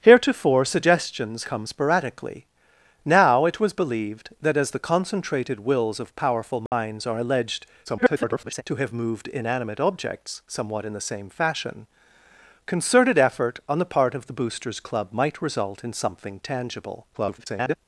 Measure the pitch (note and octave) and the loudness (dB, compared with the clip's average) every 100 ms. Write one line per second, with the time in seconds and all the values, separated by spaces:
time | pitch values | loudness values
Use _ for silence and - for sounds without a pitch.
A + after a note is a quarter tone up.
0 | A3 A#3 - - D3+ C3 C3 F3+ D#3 F3 | 12 10 8 0 2 4 2 2 4 4
1 | - - A2 A2+ - A#2 A2 - D3 F3 | 2 -8 -8 -8 -8 -8 -8 -4 0 0
2 | C3+ - - - _ _ _ _ _ _ | -2 -8 -12 -12 _ _ _ _ _ _
3 | B2+ F3+ E3+ B2 E3 - G#3+ - D#3+ A2+ | 4 6 8 6 2 0 -2 0 -2 -2
4 | G#2 A2 - - D3+ D3 C3+ - - E3+ | -4 -8 -16 -4 0 0 0 -4 0 0
5 | F#3 G3+ - C#3+ B2 A2+ A2 C3+ A2+ G#2 | 0 -4 -2 -4 -4 -4 0 2 0 -4
6 | A#2 - C#3+ A#2 A2 B2 A2+ A#2+ A2 G#2+ | -10 -4 -2 -2 -2 -6 -2 -4 -4 -6
7 | A#2+ A2+ A#2+ C3 A2+ - - - - A2+ | -6 -4 0 0 -2 -8 -12 -20 -8 0
8 | B3+ D3 A2+ - - - - C3 C3+ A#2 | 2 2 -2 -4 -6 -10 -6 -4 -2 -2
9 | A#2 G#2+ - C3 A2+ B2+ A2+ G#2+ D#3+ F#3+ | -4 -4 -6 -6 -2 -2 -4 0 -2 0
10 | A#2 F#2 - - _ - G#2+ G#2+ G#2+ G#2+ | -6 -6 -12 -16 _ -8 -4 -4 -6 -8
11 | - G#2+ G2 - D#3+ - - - G#2+ _ | -8 -8 -10 -2 -2 -2 -8 -10 -20 _
12 | _ _ _ - - _ - F3+ - B3 | _ _ _ -20 -20 _ -4 -4 4 4
13 | B3+ E3+ C3 - A#2+ - - D3 F3+ D3+ | 6 6 4 2 -4 -4 -4 -2 0 2
14 | B2+ C3+ - A#2+ A#2 - A#2+ G#2 - A2+ | 2 0 -10 -4 -4 -4 -8 -10 -6 -4
15 | G#2 G#2+ D3 - D#3 B2+ G2 G2+ A#2+ G#2+ | -4 -2 -2 -2 -6 -4 -4 -6 -10 -4
16 | G#2+ F2 G#2 G2 - C3 B2 A2 G2+ G2+ | -6 -6 -14 -12 -8 -6 -6 -10 -12 -14
17 | _ - G2+ G2 - G#2 B2+ - | _ -4 -4 -4 -10 -6 -4 -4